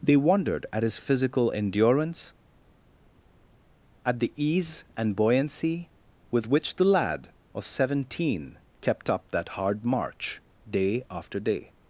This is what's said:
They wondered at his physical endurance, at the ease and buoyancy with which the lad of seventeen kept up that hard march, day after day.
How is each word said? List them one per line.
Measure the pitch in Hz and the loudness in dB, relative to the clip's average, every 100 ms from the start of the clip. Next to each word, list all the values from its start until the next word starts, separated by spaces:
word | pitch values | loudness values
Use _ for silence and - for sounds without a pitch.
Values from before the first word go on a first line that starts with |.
They | - 143 | 4 4
wondered | 147 202 131 78 - | 6 2 2 -4 -4
at | 110 | -2
his | 113 - | -2 -2
physical | - 135 127 131 117 | -2 0 0 2 0
endurance, | 104 104 101 113 135 160 165 - _ _ _ _ _ _ _ _ _ _ _ _ _ _ _ _ _ | 0 -2 4 4 4 0 -6 -10 _ _ _ _ _ _ _ _ _ _ _ _ _ _ _ _ _
at | 123 120 | -4 -2
the | 117 - | -4 -2
ease | 151 175 170 - - - | 0 0 -2 -6 -12 -4
and | 113 101 | -2 2
buoyancy | 107 127 147 - 165 170 170 _ _ _ _ | 4 4 0 -2 -2 -4 -10 _ _ _ _
with | 120 110 | -2 2
which | 147 - - | 0 0 2
the | |
lad | 190 190 104 73 - _ _ | 4 4 2 -4 -8 _ _
of | - - | -8 -6
seventeen | - 131 143 131 - 165 92 67 - _ _ | 0 0 0 -2 -2 0 -2 -6 -16 _ _
kept | - 110 - | -2 0 -2
up | 95 _ | -2 _
that | 87 85 | -4 -4
hard | - 98 104 | -4 -2 0
march, | 117 127 85 - - - _ _ 110 | -2 -2 -2 -8 -12 -12 _ _ -6
day | 101 95 117 - | 0 0 -2 -6
after | 90 - 101 | -12 -8 -6
day. | 110 92 - _ | -2 -4 -6 _